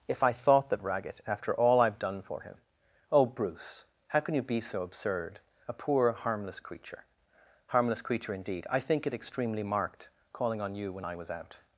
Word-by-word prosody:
If - - -2
I 125 -2 +7
thought 135 +3 +6
that - - -1
Raggett, - - -4
after - - -2
all 120 +1 +7
I've 110 -3 +5
done 95 0 -3
for - - -8
him' - - -15 0.6
'Oh, 145 -2 +8
Bruce! 120 -1 -6 0.2
How 150 - +4
can 150 +1 -3
you 135 - +3
be 120 -2 -1
so 105 - -5
absurd? 90 - -5 0.3
A - - -5
poor 130 -5 +3
harmless 105 -5 -4
creature' - - -14 0.6
'Harmless 120 -3 +3
creature, 120 -2 -3
indeed! 95 -2 -6
I 130 - +2
think 150 +1 0
it 145 - -2
extremely 115 -2 -4
marked, 100 -3 -3 0.2
calling 115 -3 -1
on 100 -1 -4
you 100 -1 -5
when 95 +1 -9
I 85 0 -5
was 85 -1 -12
out.' - - -9
115 Hz, 195 wpm, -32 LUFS, 100-130 Hz, 0.6 s, Oh